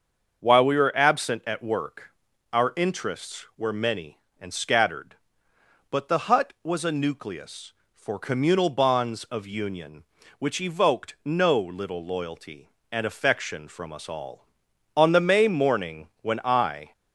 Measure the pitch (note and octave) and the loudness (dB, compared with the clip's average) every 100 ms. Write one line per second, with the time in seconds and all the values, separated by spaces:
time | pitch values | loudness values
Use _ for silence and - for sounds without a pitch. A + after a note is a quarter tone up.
0 | _ _ _ _ A2+ B2 C3 C#3+ C#3 - | _ _ _ _ 6 6 6 4 2 4
1 | C#3+ D3+ - A2+ - G#2+ A2+ G#2 D2 - | 4 4 -4 -6 -4 -6 -4 -4 -4 -14
2 | - _ _ _ _ A#2+ B2 B2 F3+ F3+ | -20 _ _ _ _ 0 0 0 -2 -2
3 | G#2+ D#2+ - - - _ A2 G#2+ A#2 G2+ | -8 -8 -12 -16 -18 _ -4 -2 -2 -2
4 | D#2 _ _ _ F#2 - - A#2 G#2+ D2 | -10 _ _ _ -12 -10 0 4 4 0
5 | - _ _ _ _ _ _ _ _ C#3 | -16 _ _ _ _ _ _ _ _ -6
6 | - E3 - B3+ C4+ _ D#3+ E3+ E3 D3 | 0 -2 2 2 2 _ -6 -4 -2 -2
7 | C#3+ C#3+ G#2+ D#2+ C#2+ - - _ _ _ | -2 -4 -10 -10 -12 -18 -20 _ _ _
8 | - G2+ - B2+ D3+ F#3+ F3 C3 C3 B2+ | -10 -8 -4 0 2 2 2 2 2 2
9 | A#2+ A2+ - A#2 G2+ G#2 G2+ F#2 D2+ D2+ | -2 -8 -8 -10 -8 -6 -6 -6 -12 -18
10 | _ _ - _ C#3+ - F3+ E3 F3+ B2 | _ _ -20 _ -6 -4 -6 2 2 2
11 | - - D3 E3+ F3+ B2+ F2+ F2+ F#2+ F2 | -6 -12 -6 2 2 2 0 -8 -8 -8
12 | E2+ F#2 E2+ E2 - C#2+ _ _ _ A#2 | -6 -6 -6 -10 -16 -20 _ _ _ -4
13 | A2 - C#3 - - D#2+ D2+ - E2 D2+ | -4 0 0 0 -4 -12 -14 -12 -12 -12
14 | - D#2+ C2+ C2 _ _ _ _ _ - | -10 -10 -10 -14 _ _ _ _ _ 4
15 | D#3+ F3 F3 G3+ A3 D#3+ C#3 A2+ E2+ D#2 | 6 6 4 4 4 4 2 2 -2 -10
16 | D#2 _ G#2+ A2+ B2 B2 F#2 D2 D2+ _ | -18 _ -4 -2 2 2 2 -4 -16 _
17 | _ | _